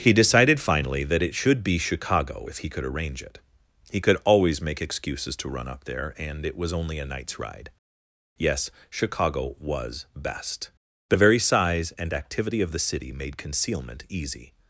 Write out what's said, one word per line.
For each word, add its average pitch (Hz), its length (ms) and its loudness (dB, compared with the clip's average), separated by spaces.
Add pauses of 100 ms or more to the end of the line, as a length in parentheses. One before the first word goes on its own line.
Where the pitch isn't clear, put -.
He 113 120 6
decided 123 460 6
finally 69 440 0
that 82 180 2
it 82 140 -2
should 131 280 2
be 92 140 2
Chicago 71 720 -2
if - 120 -10
he - 100 -8
could - 160 -6
arrange 69 360 -6
it. - 180 -18 (520)
He 104 80 -2
could 98 240 6
always 90 380 6
make 76 200 -4
excuses - 540 -4
to - 140 -8
run 62 180 -6
up 64 160 -12
there, 65 340 -8
and 76 280 -8
it 78 100 -4
was 85 160 -4
only 82 280 -2
a 69 60 -6
night's 65 320 -10
ride. 50 320 -10 (680)
Yes, 76 340 0 (180)
Chicago 78 680 -2
was 65 560 -6
best. - 560 -8 (380)
The - 80 6
very 107 220 8
size 87 540 2
and 82 200 -6
activity 110 480 -4
of 85 120 0
the - 140 -2
city 69 240 -4
made 69 280 -8
concealment 71 720 -6
easy. 71 460 -8 (140)